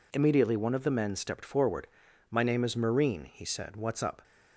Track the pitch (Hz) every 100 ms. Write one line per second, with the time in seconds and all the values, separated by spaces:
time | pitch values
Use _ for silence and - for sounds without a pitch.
0 | _ 143 151 147 110 110 113 131 143 127
1 | 104 95 - - - 135 127 78 - _
2 | - _ _ 113 120 120 120 120 113 123
3 | 147 87 69 - - - 82 104 113 -
4 | 107 - _ _ _